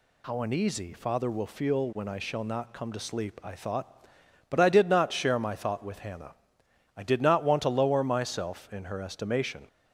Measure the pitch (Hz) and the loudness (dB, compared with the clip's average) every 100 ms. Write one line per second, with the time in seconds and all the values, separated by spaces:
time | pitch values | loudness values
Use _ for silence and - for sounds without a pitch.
0 | _ _ - 120 113 135 208 - 87 78 | _ _ -8 -4 -2 0 0 -2 -10 -6
1 | 120 123 123 110 101 - 143 135 131 107 | -2 0 0 -2 -4 -2 0 0 -2 -4
2 | 101 98 - 117 110 113 117 - 117 107 | -6 -6 -6 -6 -4 -6 -6 -8 -8 -6
3 | - 117 104 - 104 95 107 113 - - | -6 -4 -6 -8 -14 -8 -4 -4 -6 -20
4 | - - _ _ _ 160 180 196 185 180 | -20 -20 _ _ _ 4 8 8 8 4
5 | 160 - 135 123 107 98 107 101 101 98 | 4 0 2 2 0 -2 -4 -4 -8 -10
6 | 107 87 76 - _ _ _ _ _ - | -10 -12 -14 -20 _ _ _ _ _ -12
7 | 101 127 147 165 147 147 143 127 139 139 | 0 4 6 4 4 2 2 2 2 2
8 | 131 123 123 - 87 92 - 101 92 98 | 2 0 -2 -4 -6 -8 -12 -10 -8 -8
9 | 95 - 107 123 131 - - _ _ | -8 -8 -2 -2 -2 -8 -18 _ _